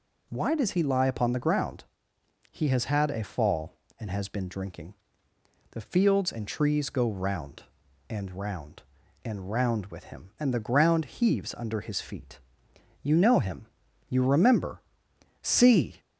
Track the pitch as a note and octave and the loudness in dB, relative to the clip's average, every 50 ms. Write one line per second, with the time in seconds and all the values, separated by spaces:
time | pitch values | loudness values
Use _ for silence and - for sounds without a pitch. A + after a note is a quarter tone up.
0 | _ _ _ _ _ _ A#2+ A#2+ D#3 B3 D#4+ D#4 C4 - - - D#3+ C#3 C3 B2+ | _ _ _ _ _ _ -6 -4 -2 -2 0 0 0 0 0 0 0 2 2 2
1 | C3 C3+ B2+ - B2 A#2+ B2 B2 - D#3 F#3 G#3+ A#2+ C#2 C2+ - - _ _ _ | 2 2 2 2 0 0 0 0 0 0 0 2 -2 -4 -6 -12 -18 _ _ _
2 | _ _ _ _ _ _ _ _ _ _ _ - D#3 C#3 C3 B2 - - C#3 D3 | _ _ _ _ _ _ _ _ _ _ _ -2 0 2 2 0 0 0 2 2
3 | D3+ D3 - - G#2+ - - - A#2 G#2 F2 D#2 D#2 D#2 _ _ _ _ _ _ | 2 0 -2 -4 -6 -6 -2 0 2 2 2 0 -4 -10 _ _ _ _ _ _
4 | A2 F#2 G2 G2+ G2 - - G2+ F#2+ F2+ - F#2+ F#2+ G2 - - D#2 F2+ - _ | -6 -4 -4 -4 -4 -4 -4 -6 -6 -4 -6 -6 -8 -8 -8 -12 -14 -14 -16 _
5 | _ _ _ _ _ _ _ _ _ _ _ _ _ _ - - - _ - F#3 | _ _ _ _ _ _ _ _ _ _ _ _ _ _ -12 -12 -12 _ 0 2
6 | G3 G3+ G3 G3 F#3 - - A2 G#2+ - - - D3+ D3 D3 D3 C#3 - - C#3+ | 2 4 2 2 0 -4 -6 -8 -8 -8 -4 -2 0 0 0 0 -2 -2 -2 0
7 | B2 A#2 G#2 F#2+ F#2 G2 G2 F2 D2 C#2 - - - _ _ _ _ _ _ _ | 0 0 -2 -2 -2 -2 -2 -2 -6 -10 -14 -18 -20 _ _ _ _ _ _ _
8 | _ _ A2 G#2 G2+ F#2 F2+ F#2 G2 G#2 F#2+ E2+ D2 D2+ - - - _ _ _ | _ _ -6 -6 -6 -6 -8 -6 -6 -6 -6 -6 -10 -12 -18 -20 -20 _ _ _
9 | _ _ _ _ _ - G#2+ G2+ F#2 F#2 G#2+ A#2+ B2+ A#2+ A#2 G#2+ F#2+ G2+ E2 E2+ | _ _ _ _ _ -6 -6 -6 -6 -4 -2 0 0 0 0 -2 -4 -8 -12 -14
10 | - - D2+ C#2 E2+ F#2+ _ _ D3+ C3+ A#2+ A#2+ G#2+ - A#2+ C#3 D#3 E3+ E3 D#3+ | -14 -14 -14 -14 -16 -18 _ _ -4 -2 -2 -2 -2 2 2 4 4 4 4 2
11 | D#3 - - - A#3+ A3+ D3 G2+ - - - - A#2+ A2 A2 G#2+ - - G2+ - | -2 -6 -2 0 2 2 2 0 -2 -8 -8 -6 -6 -4 -4 -4 -4 -4 -8 -8
12 | - - G#2 D#2 - - - - _ _ _ _ _ _ _ - _ _ _ _ | -8 -8 -10 -10 -10 -14 -20 -20 _ _ _ _ _ _ _ -20 _ _ _ _
13 | - C#3 D3+ E3 F#3 A#3 B3+ F3+ G#2+ F#2+ D#2+ C2 A2 _ _ _ _ _ _ _ | -2 2 4 4 6 6 4 4 2 0 -4 -6 -12 _ _ _ _ _ _ _
14 | _ _ B2+ B2+ B2+ C3 C#3 D3+ F#3+ B3 B3+ F#3+ - C#2+ - - _ _ _ _ | _ _ 0 2 4 4 4 6 6 6 4 4 2 -2 -8 -10 _ _ _ _
15 | _ _ _ _ - _ _ _ - - - - A#3 B3+ A#3+ F#3 A2 D2 - - | _ _ _ _ -20 _ _ _ -4 0 4 6 6 8 6 6 2 0 -6 -16
16 | _ _ _ | _ _ _